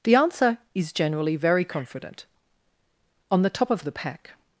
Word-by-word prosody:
The 230 +2 +7
answer 260 -5 +4 0.2
is 180 -4 -4
generally 155 -2 0
very 170 +3 +2
confident," 135 -5 -10 1.0
On 190 -1 +4
the 195 - +3
top 250 +5 -1
of 225 -10 0
the 145 - -6
pack." - - -10
180 Hz, 155 wpm, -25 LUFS, 155-230 Hz, 1.0 s, The